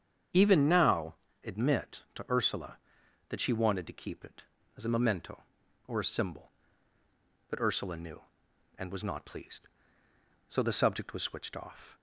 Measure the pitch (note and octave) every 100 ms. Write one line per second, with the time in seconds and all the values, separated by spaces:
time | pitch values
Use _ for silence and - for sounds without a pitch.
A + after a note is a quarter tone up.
0 | _ _ _ F3+ G3+ F3 C#3+ F3+ C#3 F2+
1 | D#2+ - _ _ A#2 G2 C3 B2+ - -
2 | _ - - B2 - F2+ C#2+ - _ _
3 | _ _ _ - - A2+ A2+ G2 F2 E2+
4 | - - - - - _ _ - A2+ A#2
5 | A#2+ F#2+ - D#2+ _ _ _ _ - A2+
6 | G2 - G2 D2+ - _ _ _ _ _
7 | _ _ _ _ _ - A2+ - G2 E2+
8 | E2 D2+ - _ _ _ _ - F#2 F#2+
9 | G2+ D2 - E2 - - _ _ _ _
10 | _ _ _ _ _ - A#2 G#2+ A#2 G2
11 | - F#2+ - - - - - - - -